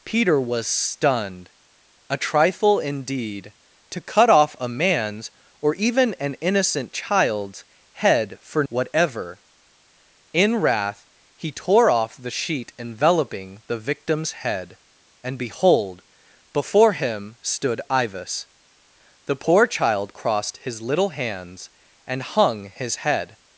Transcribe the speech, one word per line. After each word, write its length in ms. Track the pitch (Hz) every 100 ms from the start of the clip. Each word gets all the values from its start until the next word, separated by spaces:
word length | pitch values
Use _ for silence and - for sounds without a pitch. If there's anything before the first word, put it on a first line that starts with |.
Peter 360 | - 226 202 147
was 260 | 123 120 110
stunned. 840 | - - - 147 123 98 90 90 _ _ _ _ _ _
A 80 | 139
trifle, 640 | - 147 170 180 208 202
indeed, 720 | 143 143 131 135 110 101 98 _ _ _ _
to 120 | 180
cut 280 | - 208 240
off 260 | 165 151 -
a 80 | 123
man's, 640 | 120 185 147 107 104 - _ _ _
or 140 | 151
even 400 | 165 220 233 254
an 200 | - 143
innocent 560 | 131 170 196 185 147 123
child's, 720 | - - 202 139 107 101 - - _ _
head 440 | - 208 131 107 -
for 220 | - 156 139
whatever! 760 | 120 127 - 170 117 90 87 _ _ _ _ _ _ _ _ _
In 240 | 160 208 233
wrath 520 | 151 110 101 104 _ _ _
he 160 | _ 160
tore 400 | - - 208 220
off 260 | 120 110 -
the 140 | 123
sheet 420 | - - 147 117 -
enveloping 840 | 120 110 151 175 127 104 95 98 _
the 100 | 117
victim's 540 | 110 151 - 156 160
head, 460 | - 123 101 90 - _ _ _ _
and 140 | 127 131
behold! 680 | 120 - 185 135 101 90 _ _ _ _ _
before 400 | 147 - 202 220
him 440 | 156 131 107 101 120
stood 400 | - - 135 117 -
Ivas. 560 | 131 120 95 87 - - _ _ _ _ _ _ _ -
The 80 |
poor 320 | 135 - 180 226
child 480 | - 131 104 101
crossed 440 | - 123 104 - -
his 220 | 135 113
little 280 | 113 151 196
hands, 600 | 147 120 95 90 90 - _ _ _ -
and 160 | 131
hung 480 | 123 214 175 107 98
his 260 | - 120 -
head. 420 | 151 123 90 104 _